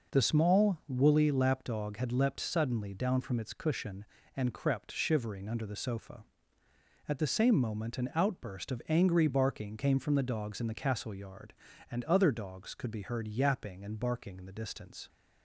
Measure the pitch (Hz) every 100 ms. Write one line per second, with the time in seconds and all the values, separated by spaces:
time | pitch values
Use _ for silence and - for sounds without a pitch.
0 | _ 139 - 151 170 190 208 175 - 127
1 | 143 151 151 139 131 131 - 110 104 104
2 | 120 127 139 - - 170 147 117 104 98
3 | 127 131 - 120 110 - 160 - 107 95
4 | 101 _ _ - 127 - 156 110 - -
5 | - 156 113 98 98 117 104 104 - 113
6 | - - - _ _ _ _ _ _ _
7 | - 139 147 - 233 190 117 107 113 -
8 | 123 160 202 180 110 95 - 120 - 160
9 | 185 170 156 135 131 - 104 110 139 135
10 | 147 143 123 110 104 104 113 107 139 127
11 | 113 98 98 95 107 - - - - 120
12 | 135 185 185 113 98 92 - - 120 107
13 | 98 117 110 107 139 165 104 92 101 110
14 | 123 120 - 92 92 101 110 - 90 -
15 | - _ _ _